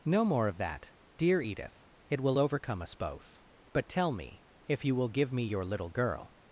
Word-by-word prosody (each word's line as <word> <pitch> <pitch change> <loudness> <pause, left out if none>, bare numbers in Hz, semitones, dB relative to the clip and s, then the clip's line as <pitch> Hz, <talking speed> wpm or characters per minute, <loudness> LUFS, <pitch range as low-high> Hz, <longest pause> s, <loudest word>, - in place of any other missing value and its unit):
"No 200 +8 +5
more 120 - +4
of 100 -4 -2
that, - - -5 0.2
dear 175 0 +5
Edith, 105 -6 -8 0.2
it 145 -2 0
will 135 0 +4
overcome 140 -7 +1
us 85 - -4
both; - - -8 0.3
but - - +1
tell 180 -3 +2
me 100 - -9 0.2
if 145 0 0
you 135 -2 +3
will 125 -1 +2
give 135 +3 +1
me 125 -2 0
your 105 -4 -2
little 90 -3 -4
girl?" 120 +5 -2
130 Hz, 205 wpm, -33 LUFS, 105-145 Hz, 0.3 s, No